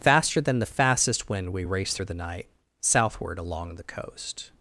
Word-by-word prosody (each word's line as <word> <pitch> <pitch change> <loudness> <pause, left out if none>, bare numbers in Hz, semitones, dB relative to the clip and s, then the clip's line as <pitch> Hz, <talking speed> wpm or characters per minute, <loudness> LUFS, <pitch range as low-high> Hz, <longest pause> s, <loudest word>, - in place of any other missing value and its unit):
Faster 155 +2 +6
than 135 -3 +1
the 115 - 0
fastest 130 0 +3
wind 95 -3 -4
we 95 -1 -4
raced 95 +2 -2
through 95 - -5
the - - -8
night, 85 0 -9 0.3
southward - - +2
along 85 0 -8
the 85 - -15
coast. - - -10
95 Hz, 180 wpm, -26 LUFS, 85-125 Hz, 0.3 s, Faster